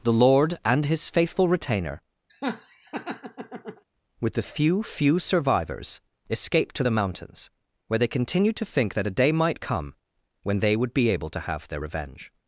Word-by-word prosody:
The 115 -1 +3
lord 135 +8 +5
and 135 +6 +3
his 160 +1 +1
faithful 170 +2 +2
retainer, 100 - -1 2.2
with - - -2
the - - -1
few 170 +8 +1
few 150 -4 +2
survivors, 145 - +1 0.3
escaped - - +2
to - - +1
the 125 -2 +2
mountains, 100 -5 -3 0.4
where 115 +1 0
they 120 +3 +1
continued 190 - +1
to 220 - 0
think 130 - -1
that 105 -1 -1
a 95 -2 -4
day 135 +4 +5
might 160 +1 +1
come 75 -5 -5 0.5
when 100 0 -1
they 105 +1 +3
would 120 +1 -1
be 125 -3 +3
able 80 -7 -1
to - - -6
have - - -7
their 75 - -7
revenge. 75 -2 -9
125 Hz, 165 wpm, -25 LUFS, 105-160 Hz, 2.2 s, lord